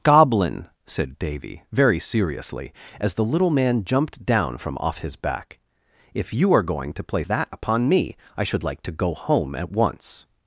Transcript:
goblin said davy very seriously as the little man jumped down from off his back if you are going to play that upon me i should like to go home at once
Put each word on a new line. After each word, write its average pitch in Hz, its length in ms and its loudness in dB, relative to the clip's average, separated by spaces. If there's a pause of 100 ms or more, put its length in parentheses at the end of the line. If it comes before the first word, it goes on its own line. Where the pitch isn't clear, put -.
goblin 117 600 6 (220)
said 67 320 -4
davy 67 520 -8
very 110 280 4
seriously 71 720 -2 (260)
as - 140 0
the 110 120 2
little 170 260 2
man 127 320 2
jumped 131 420 -2
down 82 320 2
from 69 220 -6
off 78 200 -2
his 73 160 -8
back - 440 -6 (560)
if 101 180 -4
you 170 200 2
are 113 100 4
going 73 300 -4
to 90 100 -8
play 85 200 -2
that 107 280 -2
upon 120 380 0
me 160 260 2 (220)
i 104 60 0
should 95 200 -2
like 73 200 -4
to 85 180 -6
go 87 100 0
home 78 420 0
at 78 160 -6
once - 560 -2 (220)